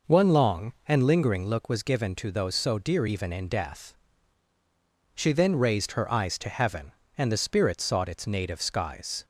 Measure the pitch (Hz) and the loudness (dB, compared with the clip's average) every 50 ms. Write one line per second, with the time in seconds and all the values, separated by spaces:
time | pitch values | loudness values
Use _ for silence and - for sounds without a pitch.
0 | _ - 156 180 202 190 165 147 135 107 90 82 101 117 - _ _ - 151 139 | _ 6 6 6 6 6 6 6 6 4 2 -2 -8 -10 -12 _ _ 2 2 4
1 | 127 135 160 175 160 120 101 90 90 101 113 117 - - 123 104 - - 131 113 | 6 4 4 4 4 2 0 0 -2 -2 -2 -2 -2 -4 -4 -4 0 -2 0 0
2 | 117 95 90 - - 107 90 104 95 92 90 - - 139 110 104 - 156 180 180 | 0 -4 -4 -4 -6 -4 -4 -2 -4 -2 -2 -2 -2 0 -2 -2 -2 -2 0 0
3 | 120 107 107 92 101 87 85 92 92 85 117 104 87 71 - - - - - _ | 0 0 -2 -2 -4 -4 -4 -6 -4 -4 -2 -4 -4 -6 -10 -16 -18 -20 -20 _
4 | _ _ _ _ _ _ _ _ _ _ _ _ _ _ _ _ _ _ _ _ | _ _ _ _ _ _ _ _ _ _ _ _ _ _ _ _ _ _ _ _
5 | _ _ _ - - 156 143 156 180 190 185 135 123 117 107 104 - - - 117 | _ _ _ -2 0 0 4 4 4 4 4 2 2 2 2 0 -2 -2 -2 -4
6 | 107 - 117 113 98 90 - - - 101 - - 123 107 92 82 71 82 _ _ | -2 0 0 -2 0 -2 -4 -6 -8 -10 -2 -2 -2 -2 -2 -6 -12 -14 _ _
7 | _ _ _ - 139 117 110 104 - - - 208 190 107 85 - - - 117 92 | _ _ _ -4 -2 0 0 -2 -2 0 0 2 2 2 0 -2 -4 -2 0 0
8 | 90 90 87 - - 110 101 95 92 87 123 - - - - 101 85 78 67 - | -2 -2 -6 -8 -6 -4 -2 -2 -2 -4 -6 -6 -6 -4 -4 -4 -4 -4 -8 -12
9 | - - - - - | -10 -10 -10 -10 -8